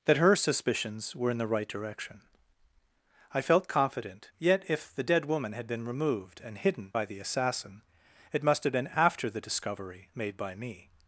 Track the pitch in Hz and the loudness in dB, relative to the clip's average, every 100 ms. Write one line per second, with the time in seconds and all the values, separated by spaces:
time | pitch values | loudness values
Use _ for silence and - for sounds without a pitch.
0 | - 143 175 202 - 135 - 107 110 110 | 4 6 6 6 2 0 0 -2 -4 -8
1 | - - 123 120 110 110 107 104 107 104 | -10 -2 -2 0 0 0 -2 -6 -8 -8
2 | - - _ _ _ _ _ _ _ _ | -12 -14 _ _ _ _ _ _ _ _
3 | _ _ _ 139 - 170 180 151 135 - | _ _ _ -4 4 4 4 2 2 0
4 | 104 95 - _ 165 190 - 151 - - | -10 -14 -20 _ 2 2 2 -4 -4 -6
5 | 127 170 143 156 110 110 117 117 117 127 | 2 2 2 -2 -2 -6 -6 -4 -4 -2
6 | 156 110 92 - 120 107 190 180 98 113 | 0 0 -4 -14 -14 -2 0 0 -4 -4
7 | 107 98 98 - 127 - - 98 _ _ | -4 -6 -6 -2 -2 -2 -10 -18 _ _
8 | _ _ - 151 147 143 143 127 135 156 | _ _ -6 0 2 2 2 0 0 4
9 | 165 - 117 104 101 - 104 101 95 90 | 4 4 -4 -4 -6 -6 -4 -6 -10 -12
10 | 95 - 107 98 101 95 123 95 - _ | -14 -6 -6 -4 -8 -6 -10 -12 -20 _